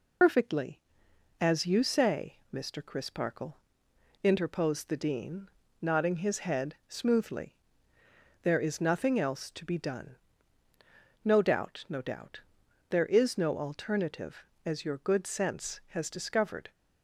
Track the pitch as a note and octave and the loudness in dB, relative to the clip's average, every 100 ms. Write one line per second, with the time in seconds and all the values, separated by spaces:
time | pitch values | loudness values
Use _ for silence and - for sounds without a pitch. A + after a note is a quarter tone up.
0 | _ _ F4+ B3+ A#3 D3 B2+ - _ _ | _ _ 6 6 0 -4 -4 -12 _ _
1 | _ _ _ _ E3 D#3+ F3 G3 C4 - | _ _ _ _ 2 2 2 2 2 2
2 | A#3+ D#3 - - _ C3+ - - - C#3 | 2 2 -6 -16 _ -10 -8 -10 -8 -8
3 | - - A#2+ - C#3 - _ _ _ _ | -8 -4 -6 -4 -12 -12 _ _ _ _
4 | _ _ G3 F#3+ E3 - D#3+ D3 - D3+ | _ _ 2 2 0 0 0 0 -4 -4
5 | D3+ B2+ C3 F#3 G3 _ _ _ E3 D#3+ | -2 -4 -6 -12 -14 _ _ _ 0 2
6 | E3+ F3 G#3 G3+ F3+ C3+ C#3 - _ - | 2 0 -2 -4 -2 -2 -2 -10 _ -4
7 | A#3+ A#3 - - - _ _ _ _ _ | 2 2 0 -10 -10 _ _ _ _ _
8 | _ - _ _ F3 D#3+ D#3 - E3 E3+ | _ -20 _ _ 2 2 0 0 0 2
9 | C4+ B3+ C#3 C3+ - - E3 E3+ D3+ B2 | 2 2 0 -2 -10 -12 -6 -4 -4 -8
10 | - B2+ _ _ _ _ _ _ _ - | -12 -20 _ _ _ _ _ _ _ -20
11 | _ _ G#3+ G#3+ G3 A#2 G#2 - - C#3+ | _ _ 4 6 6 2 0 -12 -8 -8
12 | B2+ A2+ - - - _ _ _ _ F3 | -6 -8 -10 -20 -20 _ _ _ _ 0
13 | - G#3+ B3+ - D#3+ - C#3+ D3 - G#3 | 6 6 4 0 0 0 -6 -8 -4 -2
14 | E3 - F2 - - _ E3+ D#3 D#3 C#3 | -2 -6 -12 -12 -20 _ -6 -4 -6 -4
15 | - G3 - - F#3 - - - - F3+ | 0 0 0 -2 -2 -2 -10 -12 -8 -8
16 | D#3 F#3 - A3+ G#3+ E2 - _ _ _ | -6 -8 -2 -2 -2 -6 -14 _ _ _